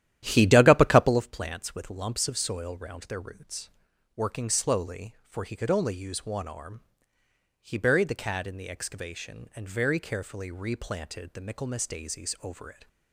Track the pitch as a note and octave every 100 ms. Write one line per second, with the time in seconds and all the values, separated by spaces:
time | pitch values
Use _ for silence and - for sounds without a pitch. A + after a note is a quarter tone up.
0 | _ _ - - G#2 A#2+ B2+ D3+ D3+ C3
1 | C3 A#2+ - - D#2+ E2+ - F2+ F2 F#2
2 | G2+ A#2+ - B2 - F2+ E2+ F2+ F2+ F2+
3 | - G2+ F#2+ - - - - _ _ _
4 | _ - A2 - A#2 - - A2 F2+ F2+
5 | G2+ _ _ - F#2 A2 A#2 G3+ C#3+ F#2
6 | F#2+ F#2 - G2+ D#2+ D#2+ D#2+ A2 _ _
7 | _ _ _ _ _ _ - A2 B2 D#3
8 | F3+ A#2 A2 F#2 F#2+ F#2+ F#2 F2 - F#2+
9 | F2 E2+ - G#2+ A#2+ - F#2+ G2+ B2+ D#3+
10 | - G#2 E2+ G2+ F#2 F2 G#2 A#2 - F#2
11 | E2 - F2+ - F#2+ - C3 A#2+ - E2+
12 | D#2+ - - - - F2 - - - _
13 | _